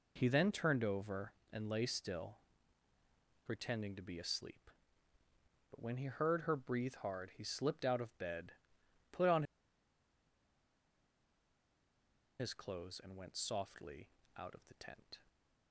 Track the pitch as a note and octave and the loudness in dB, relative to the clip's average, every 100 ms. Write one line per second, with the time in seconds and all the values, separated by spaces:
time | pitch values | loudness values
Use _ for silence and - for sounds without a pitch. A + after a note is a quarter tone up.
0 | _ - B2 C3+ G3 - E3 C3+ A2 G2 | _ 0 4 6 4 4 4 4 4 2
1 | G2+ F#2+ G2 _ _ A2+ G#2+ A2 B2 - | 0 -4 -4 _ _ -6 0 2 2 0
2 | - F2 F#2+ - _ _ _ _ _ _ | -2 -4 -4 -12 _ _ _ _ _ _
3 | _ _ _ _ - A2+ - A2+ G#2 F#2+ | _ _ _ _ -6 -4 0 0 0 -4
4 | F#2 E2+ - - - - - _ _ _ | -6 -6 -2 -4 -4 -14 -20 _ _ _
5 | _ _ _ _ _ _ _ - A#2 B2 | _ _ _ _ _ _ _ -8 -4 -2
6 | C#3 - D#3 E3 D#3+ D3+ - B2 B2+ - | -4 2 4 4 2 0 2 2 2 -2
7 | G2+ F#2+ F#2+ - G#2+ - C3+ E3 C3 B2 | -4 -4 -8 -8 -6 0 0 2 2 2
8 | A#2 _ F2+ E2+ F2 - _ _ _ _ | 0 _ -4 -4 -6 -18 _ _ _ _
9 | _ - F3+ E3 D3+ _ _ _ _ _ | _ 4 6 6 4 _ _ _ _ _
10 | _ _ _ _ _ _ _ _ _ _ | _ _ _ _ _ _ _ _ _ _
11 | _ _ _ _ _ _ _ _ _ _ | _ _ _ _ _ _ _ _ _ _
12 | _ _ _ - A#2 - - F2+ F2+ - | _ _ _ -6 -6 -4 -6 -6 -6 -10
13 | F#2+ F#2+ F#2 - - G#2+ G2 - - C#2+ | -12 -12 -8 -4 0 0 -2 -6 -10 -10
14 | G2+ _ _ - F2+ - - - - - | -14 _ _ -10 -10 -10 -18 -14 -14 -14
15 | _ - _ _ _ _ _ | _ -20 _ _ _ _ _